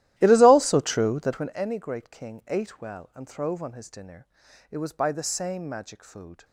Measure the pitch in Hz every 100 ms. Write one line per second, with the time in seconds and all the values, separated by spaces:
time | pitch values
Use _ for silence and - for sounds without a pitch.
0 | _ _ 190 226 240 285 - 151 - -
1 | 110 135 135 - 151 180 202 226 - 120
2 | _ - 117 113 - 180 214 - 113 98
3 | 82 131 131 - 147 175 147 123 113 -
4 | 95 87 _ _ _ - _ 151 156 -
5 | 151 151 156 - 180 185 160 113 104 110
6 | - 104 87 85 _